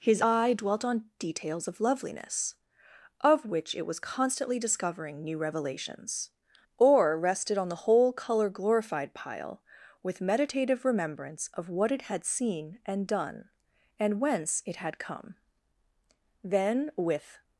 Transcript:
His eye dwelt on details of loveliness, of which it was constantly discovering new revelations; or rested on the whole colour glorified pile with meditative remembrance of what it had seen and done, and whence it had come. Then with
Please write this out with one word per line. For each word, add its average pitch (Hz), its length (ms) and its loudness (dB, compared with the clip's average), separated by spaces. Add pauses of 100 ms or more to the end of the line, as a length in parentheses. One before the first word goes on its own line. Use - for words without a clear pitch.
His 220 200 6
eye 226 320 4
dwelt 214 320 0
on 233 220 -2 (120)
details 160 480 -6
of - 140 -8
loveliness, - 760 -2 (640)
of 302 260 4
which 175 300 -4
it 170 100 -4
was 165 140 -6
constantly 262 580 -2
discovering 170 680 -4
new 160 120 -4
revelations; 156 920 -6 (460)
or 220 420 8
rested 190 400 0
on 185 80 -2
the 170 160 -6
whole 247 300 8
colour 220 360 0
glorified 196 640 0
pile 92 480 -10 (400)
with 185 200 -6
meditative 262 640 0
remembrance 156 680 -2
of 175 160 -8
what 185 200 0
it 180 220 -4
had 180 140 -6
seen 175 580 -4
and 196 240 -4
done, 160 400 -4 (500)
and 208 220 0
whence 233 460 -2
it 175 100 -8
had 170 220 -8
come. - 380 -12 (1080)
Then 202 540 0
with 165 400 -2 (220)